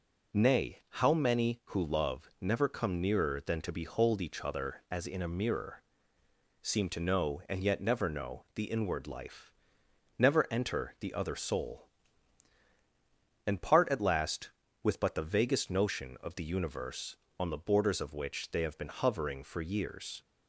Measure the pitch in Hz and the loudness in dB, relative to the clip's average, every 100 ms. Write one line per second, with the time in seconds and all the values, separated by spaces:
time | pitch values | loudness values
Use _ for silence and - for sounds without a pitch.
0 | _ _ _ 104 120 123 62 - _ - | _ _ _ 4 6 4 0 -8 _ 2
1 | 127 165 135 120 117 120 - 101 78 78 | 4 4 4 4 2 -2 -4 -2 2 2
2 | 71 67 - _ 92 117 139 - 110 87 | 0 -2 -12 _ -2 2 0 0 0 2
3 | 95 104 76 71 - 82 82 82 82 - | 2 2 2 0 -2 -2 -2 -6 -4 2
4 | 117 107 82 - 73 73 67 - _ 90 | 2 4 -2 -4 -4 -2 -4 -8 _ -6
5 | 85 92 87 87 113 78 - - _ _ | -4 -4 -2 0 0 -2 -4 -14 _ _
6 | _ _ _ _ _ _ - 107 92 85 | _ _ _ _ _ _ -2 0 0 0
7 | 85 95 78 73 - 95 98 98 101 123 | 2 2 2 -2 -6 0 0 0 0 0
8 | 95 73 64 64 _ - 107 113 101 76 | 0 -2 -6 -10 _ -6 -2 0 0 -2
9 | 71 64 65 - - _ _ _ _ _ | -4 -8 -10 -16 -20 _ _ _ _ _
10 | _ - 123 156 - 117 - 71 64 - | _ 2 4 4 2 -2 0 -2 -4 -8
11 | 98 101 87 71 - 98 62 - - _ | -6 -4 -4 -4 -2 -2 -2 -10 -16 _
12 | _ _ _ _ _ _ _ _ _ _ | _ _ _ _ _ _ _ _ _ _
13 | _ _ _ _ - 98 - 160 170 131 | _ _ _ _ -2 -2 6 6 6 2
14 | 98 82 78 - - _ _ _ 107 - | 4 2 0 -6 -10 _ _ _ -2 2
15 | 95 - 80 101 123 135 - 92 101 - | 0 -2 0 2 2 0 0 0 0 -2
16 | 64 64 - - 78 90 82 67 64 - | -8 -10 -10 -6 -2 -2 -2 -4 -8 -8
17 | - - _ - 87 76 - 101 101 90 | -10 -14 _ -4 -2 -2 2 4 4 0
18 | 73 73 71 - - 87 80 - 73 - | -4 -4 -6 -6 -4 -2 -2 -4 -10 0
19 | 131 101 73 69 - 87 82 104 78 - | 0 0 -4 -4 -8 -8 -4 -2 -4 -8
20 | - - _ _ | -12 -14 _ _